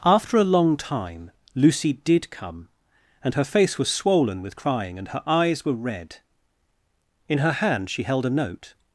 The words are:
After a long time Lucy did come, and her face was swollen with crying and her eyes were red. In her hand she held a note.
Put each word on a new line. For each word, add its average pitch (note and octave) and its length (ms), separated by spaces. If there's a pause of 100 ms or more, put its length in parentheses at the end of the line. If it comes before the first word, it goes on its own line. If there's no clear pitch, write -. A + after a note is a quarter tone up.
After G#3 340
a G#3+ 60
long F3 340
time F2 520 (240)
Lucy D3 400
did E3 380
come, E2+ 380 (540)
and B2+ 120
her C#3+ 100
face F#3+ 340
was C3+ 140
swollen B2+ 520
with F#2+ 140
crying G2+ 440
and G2 120
her C3+ 160
eyes E3 380
were A#2+ 220
red. F2+ 320 (1120)
In D3+ 80
her D3+ 160
hand C3+ 360
she B2 140
held C3 220
a B2+ 100
note. B2+ 400 (180)